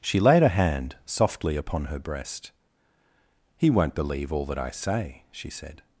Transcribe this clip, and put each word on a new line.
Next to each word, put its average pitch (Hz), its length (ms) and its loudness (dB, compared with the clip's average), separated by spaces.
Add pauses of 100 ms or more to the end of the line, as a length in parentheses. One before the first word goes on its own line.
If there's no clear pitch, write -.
She - 180 0
laid 143 240 6
a 139 60 6
hand 78 460 0 (100)
softly - 500 0
upon 73 300 -4
her 71 140 -6
breast. - 520 -10 (1040)
"He 165 140 4
won't 87 260 4
believe 71 380 -4
all 71 140 -2
that 69 100 -4
I 64 140 -6
say," - 600 -6
she - 180 -14
said. - 340 -16 (160)